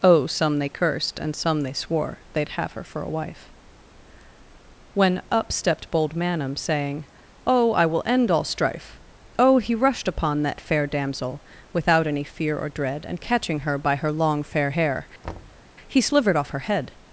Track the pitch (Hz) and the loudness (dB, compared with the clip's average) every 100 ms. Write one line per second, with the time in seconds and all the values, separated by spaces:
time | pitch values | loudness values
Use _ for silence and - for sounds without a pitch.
0 | 185 165 160 - 156 147 143 - 170 143 | 8 6 4 -2 0 0 -4 -2 -2 0
1 | - - 160 147 170 151 135 139 - 165 | -6 -6 -8 -2 -2 0 -2 -6 -4 -2
2 | - - - 156 147 - 160 - 170 156 | -2 -8 -6 -4 -4 -4 -6 -8 -10 -8
3 | - 156 156 - - - - - - - | -6 -6 -6 -12 -20 -20 -20 -20 -20 -20
4 | - - - - - - - - - 196 | -20 -20 -20 -20 -20 -20 -20 -20 -6 2
5 | 190 180 - 226 - - - 156 - 160 | 2 2 0 -2 -2 -2 -2 -2 -2 -2
6 | 156 160 175 170 135 139 - 151 143 143 | 0 -2 -2 -2 -4 -6 -2 -2 -2 -6
7 | 151 - - - - 254 233 170 165 160 | -12 -20 -20 -6 2 4 4 4 2 2
8 | - 254 233 160 147 - 143 - - - | 0 2 4 2 0 -2 -2 -2 -14 -20
9 | - - - - 262 262 220 226 262 247 | -20 -20 -10 2 6 6 2 2 2 0
10 | 190 - 160 147 147 - - 151 147 147 | -4 0 0 0 0 -4 -2 0 0 -2
11 | 139 135 127 139 - - - 175 160 165 | -4 -4 -6 -8 -14 -20 -6 -2 2 2
12 | 156 147 143 - 156 151 151 - 139 143 | 2 -2 -6 -4 -4 -2 -4 -4 -4 -4
13 | - 175 - 240 - 151 147 143 147 143 | -8 -8 -2 -2 0 -2 -2 0 0 0
14 | 156 151 156 147 147 160 143 156 156 131 | -2 0 0 0 -2 -2 0 0 0 -2
15 | - - - - - - - - - 269 | -8 -12 -12 -12 -16 -20 -20 -20 0 0
16 | - 285 214 156 143 139 - 202 127 - | 4 2 4 0 -2 -6 -2 -2 -4 -14
17 | - | -20